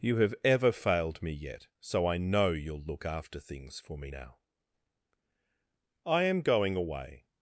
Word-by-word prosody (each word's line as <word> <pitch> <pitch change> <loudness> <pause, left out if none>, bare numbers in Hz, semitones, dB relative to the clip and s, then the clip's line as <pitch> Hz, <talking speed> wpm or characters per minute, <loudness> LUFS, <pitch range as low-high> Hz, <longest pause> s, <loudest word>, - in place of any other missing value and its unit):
"You 120 0 +1
have 105 -3 +3
ever 130 -2 +5
failed 80 -6 -1
me 80 - -5
yet, 75 -1 -11
so 85 - -1
I 85 0 0
know 95 +1 +2
you'll 75 -1 -8
look 80 +3 -10
after 80 -1 -7
things 70 -2 -13
for 75 - -13
me 70 -1 -11
now. 65 -2 -14 1.7
"I 165 +1 +3
am 185 -1 +2
going 95 -9 +2
away. 80 -7 -7
85 Hz, 160 wpm, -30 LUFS, 75-105 Hz, 1.7 s, ever